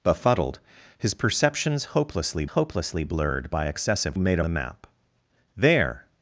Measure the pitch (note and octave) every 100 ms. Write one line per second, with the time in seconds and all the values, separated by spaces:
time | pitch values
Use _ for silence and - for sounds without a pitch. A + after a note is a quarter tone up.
0 | F#2 E2 A#2+ A2+ C2+ - _ - - _
1 | G#2+ - A2+ - D3 D3 D#3 C#3+ - D3+
2 | D3 - - D#2+ D2+ - - F2+ - E2+
3 | D#2 E2+ D2+ C2+ C2 D#2+ D2+ - - G#2
4 | D#2 F#2+ F#2 F2+ E2 E2 A#1+ - - _
5 | _ _ _ _ _ - C3+ E3 C#2+ A#1
6 | _ _